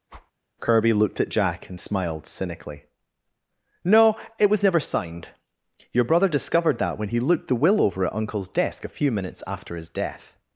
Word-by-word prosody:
Kirby 115 0 +3
looked 105 -1 0
at - - -1
Jack - - -2
and 90 -1 -4
smiled 85 -5 0
cynically. 75 -1 -2 1.0
"No, 220 +3 +6 0.2
it 205 - +5
was 210 -1 +1
never 180 -5 +3
signed. 85 -9 -1 0.6
Your 120 0 +2
brother 170 +8 +3
discovered 165 +2 +1
that - - -2
when 105 -1 -5
he 120 +3 -2
looked 160 +6 0
the 125 - +1
will 170 - +3
over 95 -1 +1
at - - -4
Uncle's 110 -3 -4
desk - - -1
a - - -8
few 145 -3 -1
minutes 95 -4 -4
after 85 - -8
his 80 -1 -6
death." 85 - -7
115 Hz, 175 wpm, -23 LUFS, -, 1.0 s, No